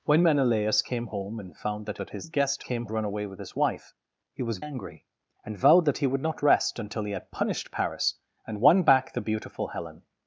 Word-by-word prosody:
When 155 +3 +5
Menelaus 120 -9 +4
came 120 -1 -4
home 105 +2 -5
and 90 -5 -12
found 105 0 -4
that 105 - -5
that - - -6
his 165 - -8
guest 140 -2 0
came 120 -2 -4
run 110 0 -1
away 105 0 -3
with 95 -2 -10
his - - -9
wife, - - -1 0.4
he - - -6
was 115 -5 -3
angry, 135 -9 -8 0.4
and 105 -1 -6
vowed 165 - +7
that 145 - +1
he 140 - +2
would 135 +1 -1
not 160 -2 -3
rest 145 - +4
until 105 0 -4
he 100 - -3
had - - -8
punished - - -2
Paris - - 0 0.3
and 105 -2 -6
won 175 - +7
back 130 -2 +4
the - - -2
beautiful 110 0 -3
Helen. - - -8
115 Hz, 215 wpm, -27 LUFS, 105-140 Hz, 0.4 s, vowed